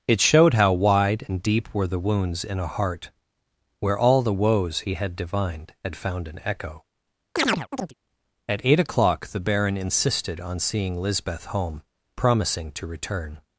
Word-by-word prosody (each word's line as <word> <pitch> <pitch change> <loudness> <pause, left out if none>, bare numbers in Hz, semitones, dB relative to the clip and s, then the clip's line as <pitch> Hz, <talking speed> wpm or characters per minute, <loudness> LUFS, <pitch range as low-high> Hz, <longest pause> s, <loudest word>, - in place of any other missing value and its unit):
It 115 -4 +4
showed 155 - +8
how 100 -3 +6
wide 100 +3 +3
and 95 -2 -5
deep 110 +2 0
were 100 -3 0
the 90 0 -3
wounds 95 -3 -1
in 100 -2 -6
a 90 - -3
heart 90 +1 -4 0.7
where 100 0 0
all 125 +3 +5
the 115 -4 0
woes 100 -5 +1
he 95 - -4
had 95 -2 -5
divined 90 -3 -5
had - - -6
found 90 -3 -6
an 75 - -13
echo. - - -6 1.6
At 105 0 -1
eight 145 +6 +6
o'clock 175 - +1
the - - -6
Baron 100 0 0
insisted 95 -2 0
on 90 0 -7
seeing 90 +1 -2
Lisbeth 95 -3 -3
home, 85 -6 -5 0.3
promising 90 -10 +1
to - - -8
return. 80 -1 -7
95 Hz, 160 wpm, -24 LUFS, 90-105 Hz, 1.6 s, showed